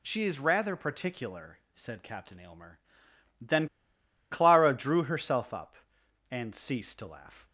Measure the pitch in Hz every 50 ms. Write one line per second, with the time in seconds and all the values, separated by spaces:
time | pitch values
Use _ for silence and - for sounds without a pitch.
0 | _ - - 220 220 202 160 135 139 160 175 202 214 208 185 - - 151 143 -
1 | - 180 180 - 135 104 90 87 80 82 85 _ _ _ _ - - - 113 95
2 | - - 113 98 92 - 98 90 90 87 85 85 85 82 82 _ _ _ _ _
3 | _ _ _ _ _ _ _ _ 123 117 156 156 160 156 _ _ _ _ _ _
4 | _ _ _ _ _ _ - - 165 170 170 165 160 147 131 113 - 135 156 175
5 | 156 127 170 147 - - 139 123 110 - 113 90 80 - _ - _ _ _ _
6 | _ _ _ _ _ _ 131 123 117 110 101 - - - 139 117 101 - - -
7 | 110 87 78 71 69 - - - - _